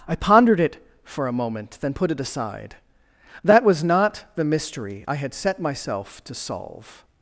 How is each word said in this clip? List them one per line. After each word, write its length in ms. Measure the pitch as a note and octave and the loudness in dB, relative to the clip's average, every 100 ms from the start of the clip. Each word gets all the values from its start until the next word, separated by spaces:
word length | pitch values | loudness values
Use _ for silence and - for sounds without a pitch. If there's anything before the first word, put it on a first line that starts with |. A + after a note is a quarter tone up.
| - | -6
I 80 | |
pondered 440 | D#3+ - G#3+ A#3+ F#3 | -4 6 6 8 4
it 260 | D#3 - - _ | 2 -2 -20 _
for 240 | - - C3 | -12 -6 -4
a 60 | |
moment, 440 | B2 A#2 A2 G#2+ - | -2 -4 -6 -10 -8
then 120 | C#3+ | -8
put 200 | C#3 F3+ | -2 -2
it 80 | D#3+ | -2
aside. 560 | - C3+ A2 G#2 G#2 - _ _ _ _ _ - | -6 -6 -8 -8 -14 -20 _ _ _ _ _ -4
That 200 | F3+ A3 | 6 6
was 200 | A3+ D#3+ | 6 2
not 420 | E3 F3 G#3 - - | 2 2 2 -2 -12
the 100 | - | -4
mystery 600 | D3+ D#3 - - G2+ G2+ - | 0 -2 -4 -10 -10 -10 -6
I 100 | C#3+ | -6
had 180 | C#3 | -6
set 260 | - F#3+ F#3+ | -4 -4 -2
myself 640 | D#3+ C#3 - G2+ G2 - | -6 -6 -6 -6 -8 -18
to 100 | - | -16
solve. 720 | A#2+ - F#2+ - - G#2+ - _ _ | -14 -10 -10 -10 -18 -20 -20 _ _